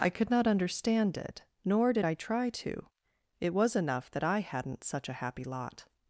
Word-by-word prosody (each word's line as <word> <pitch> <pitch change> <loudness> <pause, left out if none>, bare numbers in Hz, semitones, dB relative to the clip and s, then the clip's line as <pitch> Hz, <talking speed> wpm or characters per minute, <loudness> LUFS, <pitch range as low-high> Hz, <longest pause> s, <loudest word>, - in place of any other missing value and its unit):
I 180 - +6
could 225 +6 -1
not 240 -1 +5
understand 210 0 +2
it, - - -9 0.2
nor 225 +5 +4
did 215 -8 +2
I 160 -1 +2
try 230 +8 -1
to; - - -7 0.5
it 175 0 0
was 225 +4 +4
enough 130 -10 -1
that 140 - -3
I 200 +3 +3
hadn't 135 -8 -6
such 140 -3 -4
a 130 - -6
happy 130 0 -6
lot. 130 -1 -8
185 Hz, 195 wpm, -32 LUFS, 135-225 Hz, 0.5 s, I